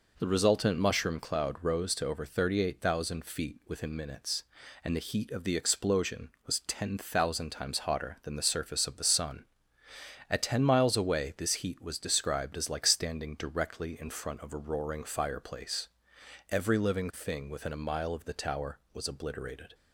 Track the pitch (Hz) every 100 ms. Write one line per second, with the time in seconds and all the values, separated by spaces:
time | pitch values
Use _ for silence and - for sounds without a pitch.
0 | _ - 92 92 104 107 110 82 98 -
1 | 95 80 - 80 71 71 82 82 92 -
2 | 69 76 76 - 90 101 92 - 92 82
3 | 82 85 - - 76 - - 87 78 78
4 | 73 65 - - - - - - - 82
5 | - 107 - 98 87 85 - - 98 95
6 | 87 - - _ - - - - 101 98
7 | - 87 82 82 80 - 67 - - 73
8 | 67 76 - 73 - 82 76 73 - 71
9 | 78 - 80 65 - _ _ _ - -
10 | - - - - - 120 139 127 127 117
11 | 90 80 69 - 85 - 92 - 82 80
12 | 80 - - 71 71 78 - 76 - -
13 | 82 80 78 76 78 80 78 - 82 80
14 | 78 - 80 73 76 78 73 76 73 78
15 | - - 76 64 - 64 - - - _
16 | _ - - - - 98 98 110 101 95
17 | 90 - - 78 71 73 85 76 76 78
18 | 80 82 - - - 71 71 - _ 71
19 | 73 69 78 71 65 65 - - _